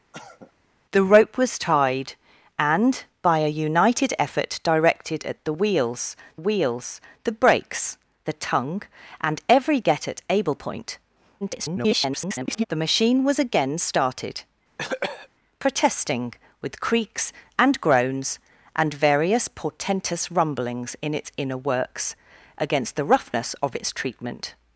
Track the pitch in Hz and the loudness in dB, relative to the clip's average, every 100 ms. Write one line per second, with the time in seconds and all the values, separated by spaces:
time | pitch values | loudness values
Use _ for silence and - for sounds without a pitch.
0 | _ - - - - _ _ _ _ 196 | _ -20 -20 -20 -20 _ _ _ _ 0
1 | 190 208 220 - 254 - - 151 135 131 | 8 8 6 2 -2 0 2 4 4 0
2 | 139 - _ _ _ - 147 165 247 254 | -6 -14 _ _ _ -2 2 4 2 0
3 | - _ 180 160 151 151 156 160 208 240 | -8 _ 2 4 2 0 0 4 4 2
4 | 262 - 147 - - - - 160 160 - | -2 0 -2 -2 -4 -4 0 4 4 2
5 | - 156 - 165 - 156 208 180 117 120 | -6 -8 -6 -6 -6 0 2 2 0 -4
6 | - - - - 170 214 139 120 - - | -10 -12 -20 -6 -2 0 0 -2 -10 -16
7 | - _ - 220 247 131 - - - - | -20 _ -8 4 4 4 0 -8 -8 -12
8 | _ _ - - - 151 127 190 - - | _ _ -8 -8 -2 -2 -2 -8 -10 -20
9 | - - 156 151 - 254 254 285 175 147 | -20 -4 -4 -2 4 4 4 0 2 0
10 | - - - 196 165 139 - - - - | -4 -10 -2 0 0 -4 -6 -8 -12 -16
11 | _ _ _ _ 196 - 147 180 123 - | _ _ _ _ -10 -8 -6 -2 0 0
12 | 135 139 - - 131 - 220 156 160 - | -2 -4 -6 -6 -6 -4 -4 -2 0 2
13 | 226 262 269 285 262 165 135 160 - 170 | 2 4 2 0 2 0 0 -2 -2 0
14 | 131 - - - - _ _ - - - | 0 -2 -10 -10 -16 _ _ -12 -8 -6
15 | - - - _ _ _ - - 262 - | -6 -8 -20 _ _ _ -2 2 0 0
16 | - 123 120 - _ _ 147 - - 233 | -4 -4 -4 -10 _ _ -10 -6 -2 0
17 | 214 - - - - - 254 269 160 127 | -2 -8 -10 -12 -8 2 2 2 4 4
18 | 127 135 135 - _ _ _ - 156 143 | 4 -2 -6 -10 _ _ _ -2 -2 2
19 | 147 143 170 233 - - 156 _ - 190 | 2 4 2 0 -2 -8 -8 _ -4 -2
20 | - 170 - 175 156 131 120 120 123 - | -2 -6 -2 0 0 -2 -4 -6 -8 -8
21 | 151 151 - - 139 131 135 127 - - | -6 -6 -8 -8 -6 -4 -2 -2 -2 -6
22 | - - _ - - - - 143 117 - | -10 -10 _ -20 -20 -6 -2 0 -2 -4
23 | 143 - - 117 110 - 139 - - - | 2 2 2 -6 -6 -6 -4 -4 -8 -6
24 | 135 - 120 131 - - _ | -8 -6 -10 -10 -12 -16 _